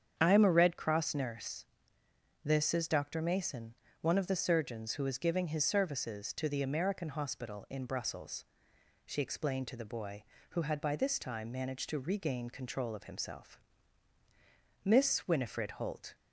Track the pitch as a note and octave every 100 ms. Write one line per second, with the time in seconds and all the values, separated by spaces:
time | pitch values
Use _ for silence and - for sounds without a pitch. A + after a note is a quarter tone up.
0 | _ _ E3+ G#3 G#3 E3 F3 - - D#3+
1 | - D3 B2+ A2+ - - - _ _ _
2 | _ _ _ _ C#3+ D3+ C#3+ E3+ E3 D3
3 | C#3+ E3 E3 F#3+ - A#2+ A2+ - _ _
4 | D#3+ F#3 F3+ - - E3 C#3+ A2+ A2 -
5 | C3+ C3 E3+ F3 F3 D#3 - G3+ F#3 C#3+
6 | - G#2 - - D3+ C#3+ C3+ D3+ F#3 F#3+
7 | D#3+ D3+ C#3 - A#2+ G#2 - C3+ B2+ C3
8 | - F2+ D#2 - - _ _ _ _ _
9 | - - C3 - D3 C3 B2+ A#2 G#2 A#2
10 | G2+ G#2 - - _ F3 D3+ D3 D3 D3+
11 | C#4 - C#3 A2+ A2 B2+ C3 C3 - D3
12 | C3 G3 D#3 B2 A#2+ - B2+ - A#2+ G#2+
13 | - F#2+ - D#2+ - - _ _ _ _
14 | _ _ _ _ _ _ _ _ F#3+ A#3
15 | C#4 - - D#3 A#2 - G#2 - A2 -
16 | - - _